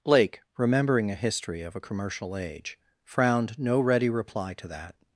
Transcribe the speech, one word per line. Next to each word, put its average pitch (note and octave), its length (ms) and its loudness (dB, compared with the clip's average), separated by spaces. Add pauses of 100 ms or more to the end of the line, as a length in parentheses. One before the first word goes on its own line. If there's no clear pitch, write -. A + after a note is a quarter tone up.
Blake, C3 380 4 (160)
remembering B2+ 540 2
a G2 40 -4
history F2+ 460 -4
of E2+ 140 -10
a F#2+ 40 -8
commercial G2 560 -8
age, F2 440 -10 (240)
frowned A#2+ 560 2
no B2+ 200 2
ready B2 300 4
reply G#2 460 -4
to - 120 -14
that. E2 280 -12 (200)